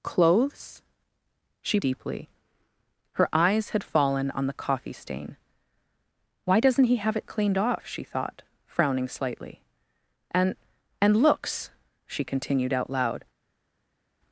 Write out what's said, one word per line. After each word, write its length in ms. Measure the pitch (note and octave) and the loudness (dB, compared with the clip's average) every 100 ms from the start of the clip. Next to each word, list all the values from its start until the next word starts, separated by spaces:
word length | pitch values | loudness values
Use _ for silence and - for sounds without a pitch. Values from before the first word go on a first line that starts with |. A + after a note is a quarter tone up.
Clothes" 760 | - - E3 F#3+ C#4 - - - _ _ _ _ _ _ _ _ | -4 2 4 4 0 -6 -20 -20 _ _ _ _ _ _ _ _
she 180 | - G#3 | -2 0
deeply. 500 | C3+ C3 - - - _ _ _ _ _ _ _ _ | 0 -4 -6 -8 -12 _ _ _ _ _ _ _ _
Her 160 | - F#3 | 0 2
eyes 380 | D#3+ F3 G#3+ - | 4 2 0 -2
had 140 | G#3 | -4
fallen 460 | - D3+ C#3 C3+ C#3 | 0 2 2 0 -2
on 140 | - C3+ | -2 -4
the 60 | |
coffee 400 | - - C3+ - | -4 -4 -4 -4
stain. 440 | - - C#3 - - _ _ _ _ _ _ _ _ _ _ | -14 -10 -8 -8 -16 _ _ _ _ _ _ _ _ _ _
"Why 160 | - G3 | 0 4
doesn't 240 | C4+ B3+ A#3+ | 4 4 2
he 100 | A#3+ | 2
have 200 | A3 G#3+ | 0 -4
it 100 | - | -6
cleaned 300 | - G#3 F#3+ | -2 0 2
off?" 300 | A3 A3 - | 0 -4 -8
she 180 | - | -14
thought, 380 | - C3 - - _ _ _ | -8 -6 -6 -10 _ _ _
frowning 420 | - D3 C3 B2+ | 0 0 0 -4
slightly. 540 | - C3 - - - _ _ _ _ _ _ _ | -4 -6 -6 -12 -16 _ _ _ _ _ _ _
"And 260 | F3+ F#3 - _ _ _ _ | 0 0 -2 _ _ _ _
and 160 | G#3 G#3+ | 2 4
looks," 540 | D4 - - - - _ _ _ _ | 4 2 -4 -10 -12 _ _ _ _
she 180 | - | -8
continued 480 | C#3 C3+ - C3+ B2+ | -4 -4 -2 -2 0
out 180 | C3 - | -2 -2
loud. 340 | C3 B2 A#2 - _ _ _ _ _ _ _ _ _ _ | -2 -2 -4 -12 _ _ _ _ _ _ _ _ _ _